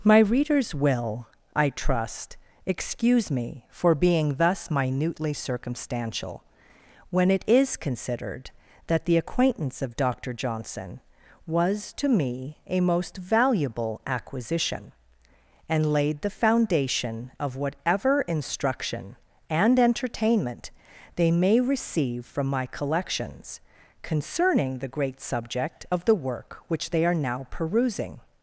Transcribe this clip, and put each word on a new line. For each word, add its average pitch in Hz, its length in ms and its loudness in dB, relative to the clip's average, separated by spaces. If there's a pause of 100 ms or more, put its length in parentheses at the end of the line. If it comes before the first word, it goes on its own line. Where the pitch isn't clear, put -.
My 214 140 8
readers 254 560 4
will, 123 540 0 (280)
I 151 140 4
trust, - 680 0 (300)
excuse 226 640 2
me 127 400 -4
for - 240 2
being 156 420 4
thus 170 360 0
minutely 147 600 0
circumstantial, 120 1120 -6 (680)
when 180 180 4
it 190 160 2
is 262 320 4
considered 123 720 -6 (380)
that 165 180 0
the 170 120 4
acquaintance 165 680 0
of 123 120 -6
Doctor 127 380 -2
Johnson 113 680 -6 (440)
was 175 520 0
to 285 120 0
me 135 560 0
a 185 140 0
most 180 380 0
valuable 180 920 0
acquisition, 131 840 -4 (760)
and 156 240 2
laid 147 280 0
the 202 100 -2
foundation 143 1000 0 (100)
of 135 160 -4
whatever 180 680 0
instruction 131 920 -4 (360)
and 208 260 4
entertainment 226 960 0 (440)
they 170 140 4
may 185 300 4
receive 147 680 -2
from 139 220 -4
my 135 180 -2
collections 143 960 -6 (400)
concerning 156 760 0
the 131 80 -6
great 135 340 -4
subject 123 680 -4
of 175 140 -2
the 220 100 6
work 131 440 -6 (100)
which - 220 -4
they 165 140 2
are 175 100 2
now 135 360 -2
perusing. 170 680 -2 (220)